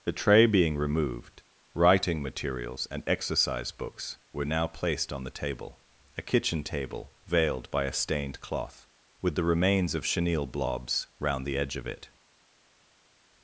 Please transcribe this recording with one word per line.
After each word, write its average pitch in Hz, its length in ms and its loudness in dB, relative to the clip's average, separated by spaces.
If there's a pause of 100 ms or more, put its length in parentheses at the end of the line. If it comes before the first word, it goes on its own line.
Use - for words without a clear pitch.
The - 80 -2
tray 110 360 6
being 87 300 4
removed, 73 640 -2 (320)
writing 87 480 4
materials 64 680 -6
and 69 160 -8
exercise 67 680 -2
books - 440 -10 (160)
were 71 140 -4
now 80 200 0
placed - 460 -2
on 67 140 -6
the 64 40 -8
table 60 500 -8 (380)
a - 40 -8
kitchen 87 420 0
table 60 480 -6 (160)
veiled 78 420 2
by 69 140 0
a 67 100 -4
stained 71 460 -4
cloth, - 480 -6 (340)
with 87 140 0
the 87 80 2
remains 87 500 4
of 76 120 -4
chenille 85 400 0
blobs 64 600 -4 (120)
round 69 260 0
the 69 120 -2
edge 69 180 -2
of 62 100 -8
it. 52 240 -10 (1300)